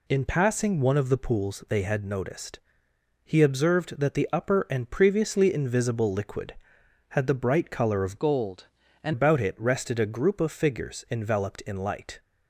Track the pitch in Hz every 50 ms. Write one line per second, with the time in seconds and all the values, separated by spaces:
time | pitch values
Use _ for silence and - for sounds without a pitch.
0 | _ _ 139 135 127 - - 165 185 220 - - - 208 196 151 127 131 139 147
1 | 135 127 131 123 - - 120 104 98 98 98 - - _ 113 107 95 101 107 104
2 | 101 98 101 95 87 - - - - - - - _ _ _ _ _ _ _ _
3 | _ _ _ _ _ - - 156 151 139 135 131 147 170 175 180 170 - - -
4 | 143 139 _ 143 151 - - 165 - - 196 196 - - 135 127 120 _ - -
5 | 190 202 190 214 220 - - 196 196 190 - 147 139 123 120 123 120 123 120 117
6 | 117 104 92 101 101 - - - - - - - _ _ _ _ _ _ _ _
7 | _ _ - 147 131 135 143 123 123 120 135 170 160 - - - 120 110 104 98
8 | 95 92 101 - - 151 147 131 113 98 92 - - _ _ _ _ _ _ _
9 | - 151 160 117 135 151 160 135 104 92 - - 110 120 131 - - - 123 113
10 | 110 104 110 113 135 190 208 - 165 151 - - - 151 117 - - - - -
11 | - _ 123 117 107 104 113 104 98 95 - - - - 101 95 95 101 90 -
12 | - - - - _ _ _ _ _